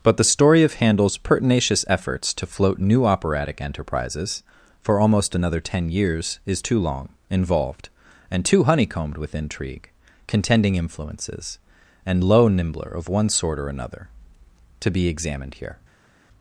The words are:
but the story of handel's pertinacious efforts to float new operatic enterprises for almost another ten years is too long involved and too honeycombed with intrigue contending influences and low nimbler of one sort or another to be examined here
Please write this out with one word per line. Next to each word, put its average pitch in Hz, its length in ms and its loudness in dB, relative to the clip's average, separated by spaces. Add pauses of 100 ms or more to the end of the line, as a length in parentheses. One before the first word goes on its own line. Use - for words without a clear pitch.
but - 140 4
the 120 60 2
story 156 400 6
of 151 120 2
handel's 101 420 4
pertinacious 123 720 2
efforts 69 480 -2
to - 120 -8
float - 320 0
new 110 260 4
operatic 76 560 -2
enterprises 71 800 -6 (400)
for 104 180 0
almost 107 360 2
another 87 240 0
ten 85 300 -4
years 85 560 -2
is 98 160 -4
too 120 180 0
long 69 300 -4 (200)
involved 85 600 -2 (440)
and 90 120 -2
too 196 180 4
honeycombed 92 540 0
with 76 180 -10
intrigue 73 540 -10 (360)
contending 107 500 2
influences - 840 -8 (460)
and 92 180 2
low 110 260 6
nimbler 85 420 -2
of 82 200 -10
one 104 200 0
sort 80 300 -2
or 71 80 -6
another 65 420 -10 (720)
to - 100 -2
be 90 180 0
examined 73 480 -6
here - 240 -14 (600)